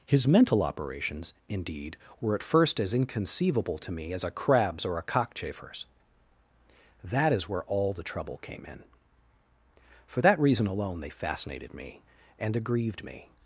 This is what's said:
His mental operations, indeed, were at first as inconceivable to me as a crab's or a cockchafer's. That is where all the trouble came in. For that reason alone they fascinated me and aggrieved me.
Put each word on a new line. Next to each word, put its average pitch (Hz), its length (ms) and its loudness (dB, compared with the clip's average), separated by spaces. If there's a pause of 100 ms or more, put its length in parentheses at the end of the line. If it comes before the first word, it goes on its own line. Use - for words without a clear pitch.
His 135 220 4
mental 156 340 6
operations, 76 720 -6 (140)
indeed, 80 500 -6 (220)
were 107 160 0
at 98 80 -6
first 160 360 4
as 98 140 0
inconceivable 120 840 0
to - 120 -10
me 82 220 -6
as 92 100 -4
a - 80 -2
crab's 104 540 2
or 87 120 -2
a 82 60 -6
cockchafer's. - 800 -4 (1200)
That 135 300 2
is 95 160 0
where 92 140 -2
all 101 300 0
the 90 100 -8
trouble - 340 -6
came - 300 -14
in. 65 160 -16 (1200)
For - 160 -4
that 175 180 6
reason 123 280 6
alone 95 320 -2
they 73 100 -8
fascinated - 640 -6
me - 280 -14 (360)
and 110 180 -2
aggrieved 117 480 -2
me. - 280 -14 (140)